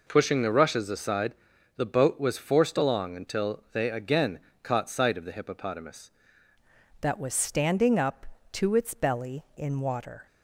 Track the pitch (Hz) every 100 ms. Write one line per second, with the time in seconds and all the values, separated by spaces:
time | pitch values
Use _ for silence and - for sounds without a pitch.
0 | _ 151 143 139 113 117 151 120 101 98
1 | - 101 113 - _ _ _ - 117 127
2 | 147 - 139 - - 143 156 - 143 113
3 | 92 90 95 110 104 110 _ 113 117 113
4 | 104 151 127 80 _ _ - 117 - -
5 | 123 95 85 104 101 92 98 85 80 -
6 | - _ _ _ _ _ _ _ _ -
7 | 151 - 131 - - - 151 190 233 220
8 | 135 - - - _ - 202 220 - -
9 | 143 123 127 135 _ - 143 139 135 123
10 | 123 113 - _